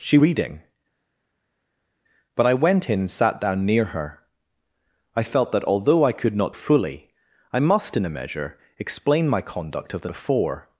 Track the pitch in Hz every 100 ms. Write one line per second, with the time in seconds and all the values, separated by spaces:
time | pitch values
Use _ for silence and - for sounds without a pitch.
0 | - 147 156 131 69 80 _ _ _ _
1 | _ _ _ _ _ _ _ _ _ _
2 | _ _ _ - 120 127 160 196 - 98
3 | 95 - 113 - 101 95 98 110 104 -
4 | 73 - _ _ _ _ _ _ _ _
5 | _ - 113 139 120 104 - 101 107 170
6 | 139 113 117 104 98 - - 147 85 69
7 | _ _ _ _ _ 123 151 202 - -
8 | 90 71 67 78 73 - _ _ 107 -
9 | - 151 160 107 - 92 80 71 - 90
10 | 90 - - 131 82 69 -